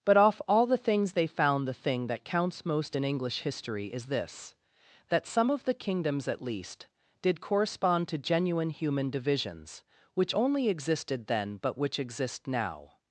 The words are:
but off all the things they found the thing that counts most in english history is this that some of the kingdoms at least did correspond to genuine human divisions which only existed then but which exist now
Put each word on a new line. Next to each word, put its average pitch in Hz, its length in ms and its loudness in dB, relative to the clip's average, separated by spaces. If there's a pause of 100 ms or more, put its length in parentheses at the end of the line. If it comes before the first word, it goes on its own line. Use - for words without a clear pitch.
but 202 140 6
off 208 300 6
all 220 180 6
the 247 120 2
things 208 360 2
they 165 140 2
found 139 400 2
the 131 60 -4
thing 123 340 -2
that 117 180 -4
counts 180 400 -2
most 151 320 -2
in 139 80 0
english 135 380 -4
history 104 520 -6
is 120 120 -8
this 127 500 -6 (540)
that - 180 0
some 233 240 2
of 285 140 -2
the - 80 0
kingdoms 151 540 -2
at 123 140 -4
least 113 460 -8 (340)
did 180 200 0
correspond 185 680 0
to 165 100 -4
genuine 165 520 0
human 139 400 -2
divisions 123 760 -4 (300)
which 185 220 0
only 262 360 2
existed 147 580 -2
then 104 300 0
but 127 220 -4
which 139 200 -2
exist 123 480 -6
now 92 500 -4 (140)